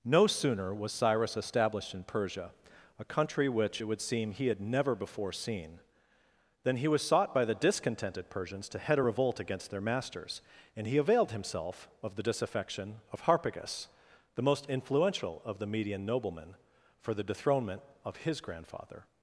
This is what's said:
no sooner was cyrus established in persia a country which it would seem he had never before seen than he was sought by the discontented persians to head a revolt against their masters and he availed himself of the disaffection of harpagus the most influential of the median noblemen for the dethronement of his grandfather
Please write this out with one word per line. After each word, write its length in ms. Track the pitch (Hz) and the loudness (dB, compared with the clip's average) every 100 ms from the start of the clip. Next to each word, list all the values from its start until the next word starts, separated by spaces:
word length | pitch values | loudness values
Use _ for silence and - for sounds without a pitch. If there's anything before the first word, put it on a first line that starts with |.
no 220 | 117 160 | 6 8
sooner 480 | 208 - 147 104 95 | 8 4 2 2 -2
was 180 | 104 104 | -4 -4
cyrus 460 | - 113 110 110 110 | 2 4 6 2 -2
established 560 | - 123 110 107 - | 0 2 4 2 -6
in 100 | 95 | -10
persia 500 | 90 110 95 95 87 - - - - - | -4 -2 -2 -4 -10 -14 -20 -20 -20 -16
a 80 | |
country 420 | - - 156 - 139 | -4 0 0 2 2
which 360 | 113 104 - | 4 2 0
it 40 | |
would 160 | 110 107 | -4 -4
seem 300 | - 117 107 | -2 -2 -2
he 160 | 95 127 | 0 0
had 140 | 101 | 0
never 340 | 101 127 139 | 0 2 2
before 380 | 107 98 - 98 | 0 -4 -4 -6
seen 480 | - - 104 80 85 _ _ _ _ _ _ _ _ | -4 -6 -6 -8 -16 _ _ _ _ _ _ _ _
than 140 | 127 127 | -2 0
he 100 | 151 | 2
was 160 | 147 | 2
sought 320 | - 160 202 | 6 4 6
by 100 | 135 | 2
the 100 | 117 | 2
discontented 760 | 104 165 - 135 110 98 92 - | 4 2 2 -2 -2 -4 -6 -6
persians 400 | 101 90 98 - | -6 -6 -8 -8
to 100 | 98 | -8
head 200 | - 147 | 2 4
a 40 | |
revolt 400 | 123 107 131 - | 4 2 0 0
against 300 | 92 95 - | -4 -6 -4
their 100 | 101 | -4
masters 600 | 104 127 - - 73 - - - - - | -2 -2 -4 -10 -10 -14 -14 -20 -16 -10
and 100 | 110 | 0
he 120 | 143 | 2
availed 340 | 139 233 208 | 4 4 4
himself 560 | 107 92 92 82 - - _ | -2 -4 -4 -6 -8 -18 _
of 140 | 110 98 | -8 -2
the 80 | |
disaffection 760 | 110 - 117 110 95 - 98 107 _ | -2 0 -2 -2 -4 -8 -8 -12 _
of 100 | - | -2
harpagus 680 | - 170 117 - - - - _ - - _ | 2 4 2 -6 -10 -10 -12 _ -20 -20 _
the 80 | - | 0
most 260 | 131 143 - | 2 2 0
influential 760 | 131 - 135 190 - 90 80 113 | -4 0 2 2 0 -6 -6 -8
of 140 | 98 | -6
the 80 | 104 | -2
median 380 | 110 104 98 98 | -2 0 -2 0
noblemen 500 | 123 107 82 80 98 _ _ _ _ | 0 -2 -8 -14 -20 _ _ _ _
for 140 | - | -4
the 100 | 107 | -2
dethronement 600 | 101 101 147 139 110 95 - - | -2 0 2 2 0 -8 -12 -12
of 140 | - - | -10 -6
his 240 | 165 147 | -4 -4
grandfather 640 | - 85 80 - - - - _ | -8 -10 -10 -14 -14 -18 -18 _